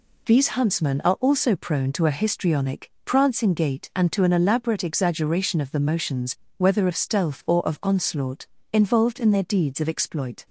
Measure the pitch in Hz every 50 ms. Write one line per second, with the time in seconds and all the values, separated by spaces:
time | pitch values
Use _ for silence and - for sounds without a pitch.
0 | _ _ _ _ _ - 226 262 277 - - 254 254 208 - - 160 139 135 139
1 | - 180 190 - - 269 285 269 - 262 202 - - - 160 139 131 135 139 -
2 | 165 156 139 143 214 214 - - - 175 156 143 135 131 135 - - _ _ -
3 | _ - - 269 277 277 240 - 233 196 175 156 160 143 135 131 - - _ -
4 | 180 170 - 208 185 180 175 175 175 190 220 247 - 240 220 - - 165 - -
5 | 190 175 165 - 156 151 160 185 190 - - 156 143 135 - 143 143 147 160 165
6 | - - 135 127 123 123 - _ - - _ _ 185 190 185 214 190 185 170 -
7 | - - - 202 180 156 139 - - - 175 175 - 165 156 - - 196 196 185
8 | - - - 147 135 131 131 _ - _ - - - _ - 220 208 190 240 226
9 | 220 240 226 - 240 214 202 196 190 - 208 190 160 139 131 - 156 156 156 -
10 | - - - 151 135 127 107 - - _